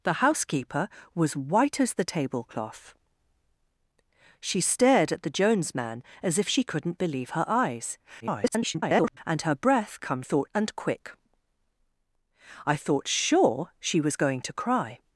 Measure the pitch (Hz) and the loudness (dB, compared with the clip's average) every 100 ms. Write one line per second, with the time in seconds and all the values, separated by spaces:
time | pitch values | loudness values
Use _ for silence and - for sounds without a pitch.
0 | - 156 269 311 - 143 123 143 190 - | -2 2 2 2 -2 -4 -4 -6 -6 -10
1 | - 175 156 147 135 202 285 - 254 - | -10 -2 0 0 0 2 2 0 -2 0
2 | 185 170 135 123 - - 110 - - _ | -4 -2 -2 -4 -6 -8 -8 -12 -20 _
3 | _ _ _ _ _ _ _ _ _ _ | _ _ _ _ _ _ _ _ _ _
4 | _ _ _ _ - 190 - - 254 247 | _ _ _ _ -4 0 0 4 6 6
5 | 156 160 165 143 202 220 151 135 117 113 | 4 0 -4 2 2 2 0 -4 -6 -10
6 | - - 196 160 202 - - 156 170 175 | -14 -6 -2 0 2 0 0 -2 -4 -2
7 | 180 135 123 160 165 226 214 117 - - | -4 -4 -4 -4 0 0 0 -2 -10 -12
8 | _ - 113 127 240 226 226 160 139 185 | _ -10 -6 -2 0 0 -4 -4 2 2
9 | - - - 160 165 143 247 269 208 - | 2 -4 -4 -2 0 0 2 2 0 -12
10 | - 131 131 151 - 208 214 - - - | -6 -6 0 -2 0 -2 -2 -4 -6 -6
11 | - - _ _ _ _ _ _ _ _ | -10 -20 _ _ _ _ _ _ _ _
12 | _ _ _ _ - - - 147 - 143 | _ _ _ _ -20 -6 -2 0 0 0
13 | - - - 339 196 120 175 _ - 175 | 0 -2 2 6 6 4 -8 _ 0 2
14 | 151 - 147 131 - - 233 254 120 117 | 0 0 0 0 -8 -8 -2 -2 -2 -10
15 | _ | _